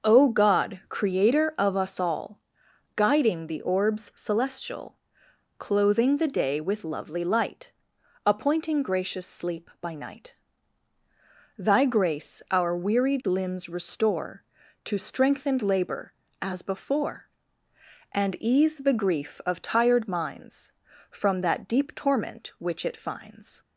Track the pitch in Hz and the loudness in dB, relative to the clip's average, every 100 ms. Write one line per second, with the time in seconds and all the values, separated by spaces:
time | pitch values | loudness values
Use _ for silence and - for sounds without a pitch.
0 | 220 233 285 220 208 180 98 185 _ - | 8 8 8 4 4 4 0 -8 _ -4
1 | 202 185 208 294 311 - 202 190 190 - | -2 2 4 4 0 0 0 0 -2 -2
2 | 175 151 - - _ _ _ _ _ - | -2 -2 -6 -16 _ _ _ _ _ 0
3 | 208 302 240 170 160 156 - 185 208 214 | 2 4 2 0 -6 -6 -2 0 0 -2
4 | - - - 208 262 - - - - _ | -8 -8 -4 -2 -2 -6 -8 -10 -12 _
5 | _ _ _ _ _ _ - 202 202 208 | _ _ _ _ _ _ 0 2 4 4
6 | 254 285 320 202 139 147 156 214 160 123 | 2 2 0 0 0 0 -2 -4 -4 -6
7 | - 165 175 220 196 - - _ _ _ | -6 -4 0 0 0 -6 -20 _ _ _
8 | _ _ - 214 285 320 320 302 262 185 | _ _ 0 2 0 0 0 -2 0 0
9 | 185 185 180 - 175 165 - _ 170 156 | -2 -4 -4 -4 -4 -6 -10 _ -8 -8
10 | 120 226 - _ _ _ _ _ _ _ | -10 -12 -20 _ _ _ _ _ _ _
11 | _ _ _ - _ - 185 202 269 233 | _ _ _ -20 _ -4 2 4 4 2
12 | 180 151 - - - 185 175 175 185 226 | 2 -2 -4 -8 -2 0 0 0 0 2
13 | 262 277 196 185 185 185 175 170 - - | 2 0 0 0 -2 -6 -6 -8 -8 0
14 | 220 170 113 - _ _ _ _ - 202 | 0 0 -6 -12 _ _ _ _ -6 -4
15 | - - 262 277 285 269 202 190 175 147 | -4 0 2 2 -2 -2 0 0 0 -6
16 | - _ _ _ 190 185 - 196 - 294 | -10 _ _ _ -8 -6 -6 -8 -2 -2
17 | 196 110 _ _ _ _ _ _ - - | -2 -6 _ _ _ _ _ _ -20 -20
18 | _ 202 196 185 226 262 311 311 277 226 | _ -2 -2 -2 2 4 4 2 0 2
19 | 196 160 143 - - 185 - 233 240 240 | 0 0 -4 -6 -4 -4 -2 2 4 2
20 | 226 175 156 - - - - _ _ - | 0 -4 -4 -8 -14 -14 -14 _ _ -20
21 | _ - 202 185 175 - 185 240 285 - | _ 0 0 2 0 -2 2 0 0 -2
22 | 277 262 160 107 - _ 175 165 254 - | 0 0 -2 -8 -18 _ -6 -4 -6 -6
23 | - - - - - - _ | -8 -8 -14 -14 -12 -12 _